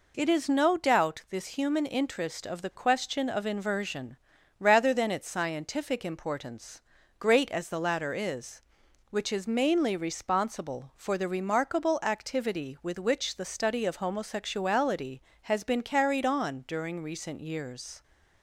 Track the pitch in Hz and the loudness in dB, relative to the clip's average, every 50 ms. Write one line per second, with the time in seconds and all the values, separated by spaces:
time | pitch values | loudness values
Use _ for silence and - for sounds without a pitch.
0 | _ _ _ - 302 311 339 311 - - 277 277 294 330 359 330 - 269 247 202 | _ _ _ 0 4 4 4 4 4 2 4 6 6 4 4 4 4 6 6 6
1 | 160 156 156 - - _ 190 190 - - - - 277 285 294 311 302 269 - 254 | 6 4 0 -8 -12 _ -6 -6 -6 -6 -4 -2 0 2 2 0 0 0 0 -2
2 | 277 262 - - 170 160 - - - - 175 175 - 185 _ - - 247 254 262 | -2 -2 -2 -4 -4 -4 -4 -8 -8 -8 -8 -6 -6 -8 _ 0 2 2 4 4
3 | - - - 285 269 254 190 208 202 214 208 208 190 214 202 202 202 180 - 143 | 0 -6 -4 -2 -2 -2 -2 -2 -2 -2 -4 -2 -2 -2 -2 -2 -2 -4 -6 -8
4 | 127 117 127 _ _ _ _ _ _ _ _ _ 190 208 214 226 226 269 254 240 | -10 -10 -14 _ _ _ _ _ _ _ _ _ 6 8 8 8 8 4 2 2
5 | 233 214 185 165 - - - 185 170 165 160 151 151 - - 294 294 - 269 240 | 2 0 -2 -4 -6 -6 -4 -2 -2 -2 -2 -6 -6 -4 -6 -6 -4 -4 -6 -4
6 | - 175 160 - - 156 147 139 - 127 117 110 - - - - _ _ _ _ | -4 -8 -8 -6 -4 -4 -4 -4 -6 -12 -12 -12 -16 -18 -20 -20 _ _ _ _
7 | _ _ _ _ - 214 226 269 277 - - 170 170 - 180 160 165 175 170 165 | _ _ _ _ 4 6 6 6 6 2 -2 -4 -4 -2 -4 -2 0 0 0 0
8 | 156 143 127 160 214 185 143 123 - - - - _ _ _ _ _ _ _ _ | -2 -4 -4 -2 -2 -2 -4 -4 -8 -12 -18 -20 _ _ _ _ _ _ _ _
9 | _ _ - 208 202 - 220 196 185 226 226 240 262 294 339 349 302 226 196 170 | _ _ -4 -2 -2 0 -4 -2 -2 0 2 2 4 4 4 4 4 2 2 0
10 | 165 165 - - - - 185 190 208 220 - - 165 156 131 123 135 135 _ _ | -2 -4 -4 -6 -2 2 2 2 2 0 -4 -8 -6 -6 -8 -8 -10 -14 _ _
11 | - - 196 185 190 180 185 185 190 196 208 233 269 - - 330 302 320 320 - | -2 -2 0 0 0 0 0 -2 0 2 2 2 2 2 -2 0 2 2 2 2
12 | - 214 214 - - - - 262 226 233 190 170 143 131 135 - - 175 175 190 | 2 0 -2 -2 -4 -4 -4 -2 -2 0 -2 -4 -6 -8 -12 -6 -6 -6 -4 -2
13 | 185 220 277 294 - - - - 185 - - - 226 220 226 240 220 185 165 - | 0 0 0 0 -2 -8 -6 -8 -8 -8 -4 -2 -2 0 0 0 -2 -2 -2 -2
14 | 196 180 196 208 214 - - 208 202 - - 202 190 185 202 240 285 277 202 160 | -4 -2 -2 -4 -6 -6 -8 -8 -6 -4 -4 -2 0 2 2 4 2 2 0 -2
15 | 139 131 131 127 _ _ _ _ _ - 214 208 202 - 247 240 233 - 285 277 | -4 -8 -10 -14 _ _ _ _ _ 0 0 0 2 0 0 0 0 2 2 4
16 | 277 277 277 269 254 254 277 285 226 151 135 131 131 - 165 160 160 165 170 175 | 4 4 2 2 2 2 2 0 0 -2 -4 -8 -8 -6 -6 -4 -4 -4 -6 -6
17 | 160 151 165 - - 165 147 - 147 156 160 156 143 127 123 120 - - - - | -6 -6 -8 -8 -8 -8 -8 -8 -6 -6 -6 -6 -6 -8 -10 -12 -12 -14 -14 -16
18 | _ _ _ _ _ _ _ _ | _ _ _ _ _ _ _ _